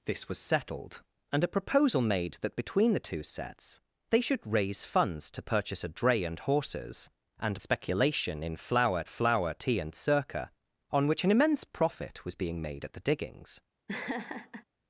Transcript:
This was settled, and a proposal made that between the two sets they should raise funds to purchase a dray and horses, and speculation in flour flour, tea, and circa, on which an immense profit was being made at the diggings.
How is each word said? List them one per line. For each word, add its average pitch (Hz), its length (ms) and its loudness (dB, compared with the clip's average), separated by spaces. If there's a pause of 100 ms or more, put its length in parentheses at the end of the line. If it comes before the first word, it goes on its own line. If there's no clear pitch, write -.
This - 220 -4
was 90 120 -4
settled, - 640 -2 (280)
and 147 120 2
a - 120 -2
proposal 240 460 4
made 95 400 0
that - 140 -4
between 208 380 2
the - 140 0
two 85 140 -4
sets - 580 -4 (300)
they 233 120 4
should 233 300 -2
raise 101 320 2
funds 95 480 0
to - 100 -10
purchase - 420 -2
a 87 60 -4
dray 117 340 2
and 82 160 -4
horses, - 720 -2 (300)
and 107 220 -2
speculation 95 800 0
in 82 140 -4
flour 110 480 0
flour, 107 500 0
tea, 117 260 0
and 78 160 -4
circa, 143 560 0 (400)
on 143 160 2
which 156 180 2
an 185 60 6
immense 294 320 4
profit - 640 -4
was 87 100 -6
being 85 280 -2
made 73 220 -6
at - 100 -10
the - 60 -10
diggings. - 600 -4 (1300)